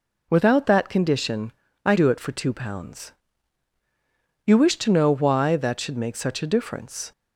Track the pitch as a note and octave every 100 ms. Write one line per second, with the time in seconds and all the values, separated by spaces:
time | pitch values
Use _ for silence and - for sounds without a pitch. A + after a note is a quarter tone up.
0 | _ _ _ E3 G#3+ C4+ C#4 G3 - F#3+
1 | E3 C#3 - A2+ A2 _ _ _ - G3+
2 | C#3+ - - - C3+ - A#2 G2 E2 -
3 | - _ _ _ _ _ _ _ _ _
4 | _ _ _ _ - A3 D#4+ - A3+ F3
5 | D3+ C#3 C#3+ C3+ C#3+ E3 B2+ B2 - B2+
6 | A#2 - C3 - D#3 G#3+ - - A2+ -
7 | - _ _